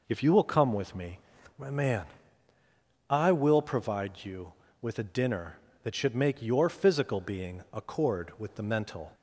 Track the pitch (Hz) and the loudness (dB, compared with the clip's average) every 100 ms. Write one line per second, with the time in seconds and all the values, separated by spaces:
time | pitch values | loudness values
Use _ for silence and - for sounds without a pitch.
0 | _ 117 143 196 - 160 135 104 95 95 | _ 2 6 6 6 4 4 2 -4 -8
1 | 87 90 _ - - - 135 143 139 110 | -10 -12 _ -20 -20 -14 -6 -2 0 0
2 | - - _ _ _ _ _ _ _ _ | -4 -18 _ _ _ _ _ _ _ _
3 | _ 143 170 170 143 151 151 127 110 101 | _ 2 2 4 4 4 4 -2 -2 -4
4 | 98 90 98 95 87 _ _ _ 117 - | -4 -8 -12 -10 -14 _ _ _ -6 -4
5 | 107 - 127 98 82 - _ _ 151 - | -4 0 0 -2 -6 -16 _ _ -8 -2
6 | 139 117 143 135 113 127 165 - 196 151 | -2 2 0 0 0 2 2 4 2 4
7 | 131 101 92 95 90 90 - 110 - - | -2 -4 -4 -6 -6 -10 -12 -12 -8 0
8 | 147 92 82 - 107 - 104 110 - 87 | 0 0 -6 -10 -12 -8 -2 -2 -4 -10
9 | 82 _ | -14 _